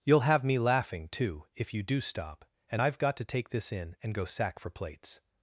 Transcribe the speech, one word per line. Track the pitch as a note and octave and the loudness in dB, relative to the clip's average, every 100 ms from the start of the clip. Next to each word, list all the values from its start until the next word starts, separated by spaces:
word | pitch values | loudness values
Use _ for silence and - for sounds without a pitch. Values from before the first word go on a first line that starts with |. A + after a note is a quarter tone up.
You'll | - D3 | 8 6
have | C3 D#3 | 8 4
me | C3 C3 | 4 4
laughing, | A#2 B2+ - F2+ D#2+ | 4 4 2 -8 -8
too, | - A#2 D2+ - | -2 -2 -2 -14
if | - A2 | -8 -4
you | G#2+ | -4
do | G2 C3+ | -2 -2
stop, | - - D#2 D2+ - _ _ | -2 -6 -8 -12 -20 _ _
and | A2+ | 0
I've | C3+ C#3 | 0 0
got | C#3+ - | -2 -2
to | |
take | A#2+ B2+ - | -4 -4 -2
this | A#2 - | -4 -2
in | G2 E2+ - | -4 -8 -8
and | A2 | -6
go | G#2 F2+ | -2 -2
sack | - G2+ - | 0 -2 -4
for | F2+ | -12
plates." | - E2+ C#2+ - - _ _ | -8 -10 -8 -10 -10 _ _